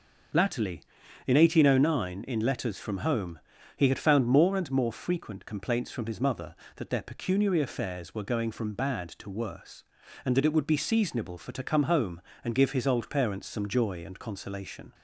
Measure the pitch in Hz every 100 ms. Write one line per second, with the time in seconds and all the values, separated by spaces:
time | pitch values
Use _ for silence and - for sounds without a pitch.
0 | _ _ _ 151 190 - 101 85 _ _
1 | - - - 135 165 165 143 135 156 147
2 | 92 92 117 113 120 131 120 101 - 95
3 | 131 131 90 85 _ _ - - 135 135
4 | - 147 120 135 180 196 143 135 120 -
5 | - 180 - 95 - 104 - 120 123 -
6 | 110 95 135 120 80 - - - 127 117
7 | - 135 - 196 208 175 139 - 98 90
8 | 85 113 98 117 117 - 110 104 139 110
9 | 87 - 104 98 110 82 - - _ _
10 | - - 131 127 147 151 143 151 - 226
11 | 208 117 90 90 - 131 127 151 139 165
12 | 101 85 - - 120 120 135 135 131 123
13 | - 143 113 98 - 113 101 123 110 87
14 | 85 92 - 98 - 98 95 - 92 _